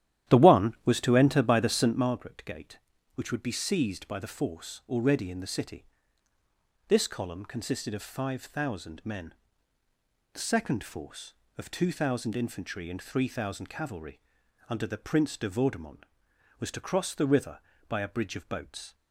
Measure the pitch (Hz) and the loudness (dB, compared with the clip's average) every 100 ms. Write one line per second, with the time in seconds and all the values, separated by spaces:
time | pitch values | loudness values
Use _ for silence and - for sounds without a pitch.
0 | _ _ _ 127 170 120 110 - - 120 | _ _ _ 10 12 10 6 0 0 2
1 | - 123 139 147 117 113 110 - 123 113 | 6 6 8 6 4 4 2 2 2 2
2 | 127 123 - - - 76 73 - _ _ | -2 -2 -10 -14 -12 -12 -14 -20 _ _
3 | _ - - 117 123 - - 196 113 90 | _ -10 -6 -4 -4 -6 -2 0 0 -2
4 | - 101 101 - 127 82 - - - 123 | -8 -8 -8 -6 -6 -6 -14 -16 -4 0
5 | 127 143 92 90 95 - - - _ _ | 2 2 0 -8 -6 -6 -8 -12 _ _
6 | _ _ _ _ _ _ _ _ _ 220 | _ _ _ _ _ _ _ _ _ 2
7 | - - 92 87 104 120 - 127 - 104 | 2 -6 -8 -8 -10 -10 -6 -6 -4 -8
8 | - - 135 131 - - 147 95 82 80 | -10 -6 -6 -6 -8 -6 -4 -6 -10 -10
9 | 110 101 82 _ _ _ _ _ _ _ | -8 -8 -10 _ _ _ _ _ _ _
10 | _ _ _ - - 226 - 117 - 85 | _ _ _ -10 -2 -2 0 -4 -4 -12
11 | 73 - - _ _ - - - 180 - | -12 -16 -20 _ _ -16 -14 -2 -2 0
12 | 143 123 117 117 120 - 90 - 85 92 | -2 -2 -4 -4 -4 -6 -10 -10 -8 -10
13 | - 131 131 - 101 92 101 - 156 87 | -4 -2 -2 -4 -6 -8 -12 -10 -10 -8
14 | 76 - _ _ _ _ - 113 110 101 | -12 -16 _ _ _ _ -8 -6 -4 -6
15 | - 156 151 - 107 95 131 82 78 - | 0 2 2 -2 -4 0 0 -2 -14 -18
16 | - _ _ _ _ _ 110 - - 185 | -20 _ _ _ _ _ -10 -10 -4 -4
17 | 175 - 143 139 - 78 _ _ _ 107 | -4 -2 2 2 2 -16 _ _ _ -6
18 | 101 120 101 95 - 95 73 - - _ | -4 -4 -4 -6 -8 -8 -8 -16 -18 _
19 | _ | _